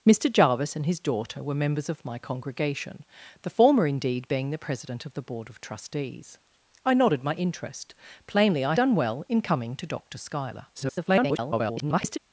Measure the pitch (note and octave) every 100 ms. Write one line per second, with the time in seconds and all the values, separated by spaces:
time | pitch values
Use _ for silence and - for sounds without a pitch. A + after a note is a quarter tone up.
0 | - G#3+ D4 A3 D3 A#2+ C#3+ D#3+ D3 F3
1 | D3+ A2 - C#3 C3+ C#3+ D3 D3 D3 D#3
2 | C3+ A#2+ - B2+ C#3 B2 D3 C#3 - -
3 | - - - - F3 - B3 C#4 D#3 C#3
4 | C3 B2 B2 C3+ C3+ D3+ - C3 - A#2+
5 | C3+ - B2 A#2 A2 G#2+ - G#2+ - D3
6 | C3+ - - - _ _ _ _ C4 B3+
7 | A#3+ C#3+ C#3 D#3+ F3+ - - - - -
8 | - - - G3+ G#3+ D3+ C3+ D#3+ C4 G3
9 | A#2 A#2+ - A3+ - D3 A#2 C3 D#3+ C3+
10 | _ - - D3 C3 A2 - - - -
11 | E3+ F#3 C#3+ D3 A#2 A2+ A2 A2+ D3 E3+
12 | G3+ - _